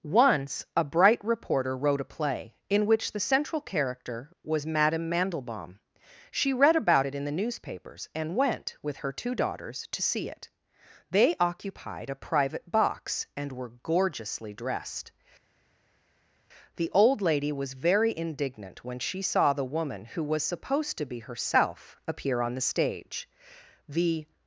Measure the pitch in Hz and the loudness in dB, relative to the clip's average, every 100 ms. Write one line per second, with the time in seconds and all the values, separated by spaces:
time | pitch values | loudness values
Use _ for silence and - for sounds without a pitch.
0 | 151 190 269 151 139 - - - 147 165 | 2 6 6 4 -2 -10 -4 -2 2 6
1 | 196 240 208 226 - 139 131 131 143 139 | 6 6 0 -4 0 0 0 0 2 0
2 | 135 - 147 110 82 _ _ 208 208 220 | -2 -2 -2 -2 -6 _ _ 0 4 2
3 | - 208 - 269 294 - - 180 135 127 | 2 -6 0 0 0 -4 -2 -2 -2 -4
4 | - 117 147 _ - 156 147 156 151 160 | -6 -8 -8 _ -2 -2 0 2 4 2
5 | 165 170 190 165 120 110 82 98 _ _ | -2 0 0 -2 -6 -8 -10 -16 _ _
6 | - - - - 277 254 285 330 190 151 | -20 -20 -10 -2 -2 6 6 6 6 4
7 | 135 139 143 151 226 - - 92 - 71 | 4 -2 -2 -2 -2 -4 -10 -10 -10 -14
8 | - 156 156 190 269 135 - - 147 - | -10 -6 -2 0 0 0 -6 -6 -6 -4
9 | 139 - 240 226 123 87 87 123 - - | -6 -4 -4 0 -2 -2 -10 -10 -10 -4
10 | - 233 143 - - _ _ _ - - | -4 -2 -6 -10 -18 _ _ _ -20 -20
11 | _ 190 262 349 175 175 196 - 110 90 | _ 4 4 4 0 0 -10 -10 -10 -8
12 | 120 139 - 156 139 151 - 220 190 - | -8 -8 0 2 2 -2 0 2 2 -2
13 | - - - - 143 127 123 120 - 170 | -8 -8 -8 -8 -8 -6 -10 -10 0 2
14 | 190 139 107 - 110 104 123 101 - - | 2 -2 -10 -8 -8 -6 -4 -4 -6 -12
15 | - _ _ - _ _ _ _ _ _ | -14 _ _ -20 _ _ _ _ _ _
16 | _ _ _ _ _ - - - 165 190 | _ _ _ _ _ -20 -20 -4 2 6
17 | 226 247 185 147 147 143 139 131 165 202 | 6 6 2 2 0 -2 -4 0 2 4
18 | 226 160 165 143 139 117 98 - 123 123 | 2 0 -6 -2 -4 -4 -14 -10 -8 -6
19 | - 190 190 196 156 139 131 156 156 101 | -6 -6 -2 2 2 2 -2 -2 -4 -6
20 | 113 - 147 156 - 170 - 285 294 - | -6 -4 -2 -2 -2 -6 -2 -2 -2 -6
21 | 139 120 113 120 - - 131 - - - | -6 -6 -8 -8 2 2 2 -2 -18 -10
22 | - 156 139 123 120 127 - - 143 92 | -8 -2 0 2 0 -2 -2 0 0 0
23 | - - - _ - - - _ - 147 | -10 -14 -14 _ -20 -20 -20 _ -4 0
24 | 175 165 151 _ | 0 0 -6 _